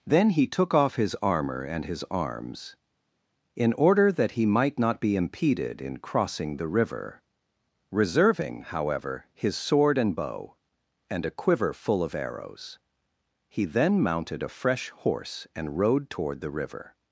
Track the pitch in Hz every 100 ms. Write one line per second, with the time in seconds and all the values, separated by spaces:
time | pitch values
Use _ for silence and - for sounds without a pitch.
0 | - 156 220 156 127 - 180 156 139 -
1 | 104 - 98 82 71 64 69 82 76 82
2 | - 92 71 57 60 - - - _ _
3 | _ _ _ _ _ - 117 113 160 196
4 | 202 165 110 - 110 107 139 135 117 -
5 | 110 98 87 - 156 113 62 58 67 65
6 | - 123 101 - 78 71 80 104 113 57
7 | 50 - _ _ _ _ _ _ _ 98
8 | 98 107 208 196 71 60 67 82 76 69
9 | 67 65 _ _ 107 - - 147 147 143
10 | 107 82 71 50 50 _ _ _ _ _
11 | _ 92 - - - 165 90 - - 101
12 | 82 80 64 57 50 50 - - _ _
13 | _ _ _ _ _ - 92 107 160 202
14 | 101 82 82 73 73 - 127 127 - -
15 | - 65 - - - - 78 73 107 139
16 | 139 - 76 69 76 73 65 - - _
17 | _